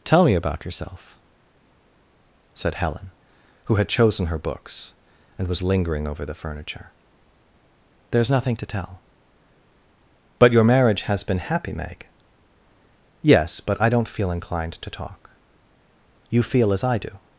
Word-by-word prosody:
"Tell 170 +4 +6
me 155 - +5
about 85 - -3
yourself," - - -7 1.3
said - - -2
Helen, 95 -1 -5 0.5
who 115 - +2
had 105 - +1
chosen 110 -6 +3
her 80 -1 -4
books, - - -6 0.4
and 95 - -3
was 90 +1 -2
lingering 85 -5 -1
over 75 0 -8
the 75 - -8
furniture. 75 -1 -11 1.2
"There's 120 0 +2
nothing 130 -3 +1
to 105 - -9
tell." 95 -4 -9 1.3
"But 120 0 +9
your 115 -1 +7
marriage 120 -4 +5
has 100 -1 -2
been 95 -2 -2
happy, 90 - -4
Meg?" - - -10 1.1
"Yes, 80 +3 +5
but 100 0 -3
I 115 - +5
don't 120 -1 +1
feel 95 -4 -3
inclined 85 -2 -6
to - - -11
talk." - - -13 1.0
"You 120 +1 +3
feel 115 -2 +2
as 95 - 0
I 125 -2 +1
do." - - -12
100 Hz, 140 wpm, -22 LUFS, 90-115 Hz, 1.3 s, But